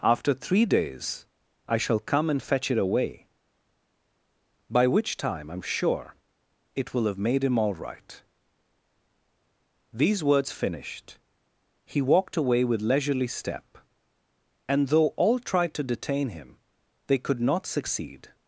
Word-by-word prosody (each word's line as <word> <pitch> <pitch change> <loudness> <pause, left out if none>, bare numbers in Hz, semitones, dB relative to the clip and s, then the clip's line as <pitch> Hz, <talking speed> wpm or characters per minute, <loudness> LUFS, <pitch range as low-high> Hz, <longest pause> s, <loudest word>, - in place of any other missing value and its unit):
After 120 +4 +4
three 180 - +2
days, 65 - -1 0.4
I - - +2
shall 110 - +1
come 150 +6 0
and 140 -2 0
fetch 135 -1 0
it 120 - +1
away; 95 -2 -1 1.4
by 125 +1 +5
which 210 - +2
time, 75 -1 -5
I'm 90 +2 -8
sure, 85 - -1 0.6
it 135 -2 -4
will 120 -3 0
have 100 -2 -1
made 120 +7 0
him 130 -3 +2
all 105 -2 +2
right." 90 - -12 1.7
These 185 - +2
words 140 -1 +3
finished, - - -6 0.7
he 145 - -1
walked 180 +9 +3
away 125 -5 +3
with 115 -3 0
leisurely 130 +2 +1
step, - - -7 0.9
and 140 0 +2
though 155 +2 +4
all 240 +3 +3
tried 180 -8 0
to 150 - -3
detain 135 +2 -2
him, 75 -10 -15 0.5
they 135 -2 +2
could 130 -1 -2
not 120 - +1
succeed. - - -5
135 Hz, 135 wpm, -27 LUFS, 115-145 Hz, 1.7 s, by